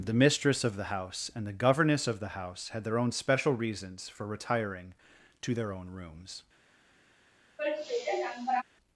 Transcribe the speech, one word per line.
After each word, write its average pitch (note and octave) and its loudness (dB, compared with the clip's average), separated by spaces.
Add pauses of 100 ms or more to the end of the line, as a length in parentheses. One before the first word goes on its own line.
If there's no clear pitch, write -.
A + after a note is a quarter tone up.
The A2 -2
mistress C#3 6
of A2 0
the G2+ -4
house, F#2+ -6
and A2 -6
the G2+ -8
governess C3+ 4
of G#2+ -2
the G2 -6
house, F#2 -10
had A2 -6
their A2 0
own A#2+ 2
special C3 4
reasons G2 -4
for - -10
retiring G2+ -2 (480)
to B2+ -2
their A2+ -2
own F2+ -10
rooms. F2+ -14 (2500)